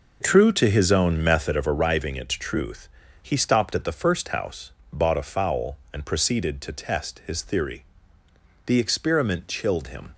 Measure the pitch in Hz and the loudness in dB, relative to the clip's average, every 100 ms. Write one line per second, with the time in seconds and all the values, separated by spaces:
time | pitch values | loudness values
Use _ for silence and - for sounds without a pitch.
0 | _ _ - 190 220 214 117 104 90 98 | _ _ 6 8 8 6 4 4 6 4
1 | 87 80 80 80 - 76 76 73 80 80 | 4 2 2 2 2 -2 0 0 0 0
2 | 78 65 65 - - 104 60 62 - - | -2 -8 -8 -8 -4 -4 -4 -10 -20 -20
3 | - - - 143 - 110 104 90 - - | -20 -20 -6 -4 2 2 2 -4 -4 -2
4 | 170 175 - 57 50 - - _ - 71 | -2 -2 -4 -6 -6 -12 -18 _ -16 -2
5 | 82 73 71 98 95 65 60 - - 71 | 0 0 -2 -4 -2 -2 -6 -10 -12 -12
6 | 71 82 - 120 85 71 - 78 - 87 | -4 -2 0 0 -2 -6 -12 -12 -6 -6
7 | - - - 80 - 95 71 - - - | -6 -14 -10 -10 -4 -2 -2 -8 -18 -20
8 | _ - _ _ _ _ - 123 113 - | _ -20 _ _ _ _ 0 0 0 -2
9 | 160 160 117 85 - - 107 85 69 50 | 0 2 2 -2 -6 -4 -2 -2 -4 -14
10 | - | -14